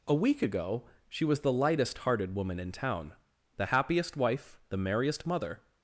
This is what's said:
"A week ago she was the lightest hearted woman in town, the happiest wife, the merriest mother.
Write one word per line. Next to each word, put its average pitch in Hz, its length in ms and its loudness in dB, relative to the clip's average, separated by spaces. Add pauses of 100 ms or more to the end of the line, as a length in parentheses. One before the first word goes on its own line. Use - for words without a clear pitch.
"A 147 80 4
week 262 260 2
ago 98 480 -2 (200)
she - 140 -2
was 147 180 2
the 135 120 2
lightest 139 460 2
hearted 104 340 0
woman 92 260 -2
in 90 120 -6
town, 87 420 -6 (440)
the 98 100 -2
happiest 170 500 2
wife, 127 420 -2 (120)
the 98 80 -4
merriest 110 480 0
mother. 143 340 -4 (240)